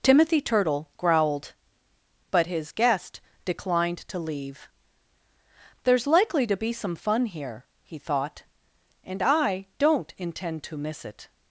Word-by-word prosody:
Timothy 310 +4 +7
Turtle 160 - +1
growled. 155 -4 +2 0.8
But 170 -1 +4
his 160 -4 -4
guest 225 -6 +1 0.2
declined 175 -1 -1
to 185 - -5
leave. 140 -4 -7 1.1
"There's 250 0 +4
likely 325 - +4
to 200 -2 +1
be 225 +4 -2
some 205 -7 -4
fun 215 +8 +1
here," 140 - -8 0.2
he 160 - -11
thought, 145 -1 -3 0.6
"and 190 +1 -7
I 230 -8 +2
don't 290 - +2
intend 170 -3 -6
to 155 - -8
miss 150 +1 -7
it." 105 - -12
180 Hz, 130 wpm, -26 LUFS, 155-235 Hz, 1.1 s, Timothy